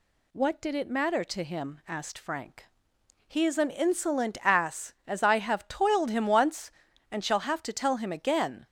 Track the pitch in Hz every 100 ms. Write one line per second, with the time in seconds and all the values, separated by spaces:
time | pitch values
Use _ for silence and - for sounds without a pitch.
0 | _ _ _ - 277 320 311 285 - 262
1 | 302 320 170 196 151 170 139 151 - 160
2 | 147 - - 147 117 - - _ _ _
3 | _ _ _ 302 320 302 294 175 339 349
4 | 339 277 226 - 196 185 160 - - _
5 | - 190 208 220 208 208 - - 403 415
6 | 285 220 214 214 294 - - _ _ _
7 | _ 214 - 202 214 320 - 214 269 254
8 | 220 160 - 311 160 117 -